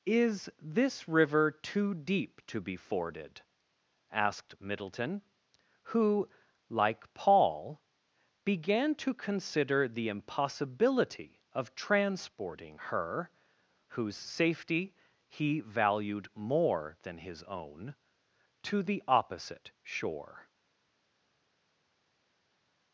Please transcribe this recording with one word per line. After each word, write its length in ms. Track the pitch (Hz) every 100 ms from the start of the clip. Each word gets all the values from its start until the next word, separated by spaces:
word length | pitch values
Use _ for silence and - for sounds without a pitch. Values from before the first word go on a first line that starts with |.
"Is 440 | - 233 240 202 - -
this 500 | 156 160 262 - -
river 440 | 160 151 151 156
too 420 | 147 - 202 202
deep 500 | 180 143 196 113 - -
to 120 | 113
be 160 | 92
forded?" 680 | 92 - 95 85 80 73 - _ _ _ _ _ _ _
asked 500 | 107 104 - _ -
Middleton, 640 | 98 101 98 - 123 196 _ _ _ _ _ _ -
who, 340 | 226 214 208 - _ _ _ _
like 440 | 113 107 113 -
Paul, 720 | - - 196 104 76 92 151 _ _ _ _ _ _
began 520 | - 190 156 214 302
to 180 | 302 -
consider 720 | 254 - 202 - 156 135 139 131
the 220 | 117 113
impossibility 1300 | 101 - - 139 - 139 127 240 254 - - 76 _ _
of 220 | - 117
transporting 1040 | - - 104 101 - - - 92 82 82 78
her, 500 | - 107 82 120 175 _ _ _ _ _ _
whose 260 | - 107
safety 800 | - - - 165 160 - 170 190 _ _ _ _
he 320 | - 147 151
valued 680 | 110 110 104 104 104 104 95
more 640 | 110 107 151 160 87 76 80
than 160 | 92 85
his 240 | 90 80
own, 500 | 85 95 76 76 113 - _ _ _ _ _ _
to 180 | - 208
the 220 | 107 101
opposite 680 | - 123 - 90 - - - _
shore. 680 | - - 101 76 78 - - _ _ _ _ _ _ _ _ _ _ _ _ _ _ _ _ _ _ _ _ _ _ _ _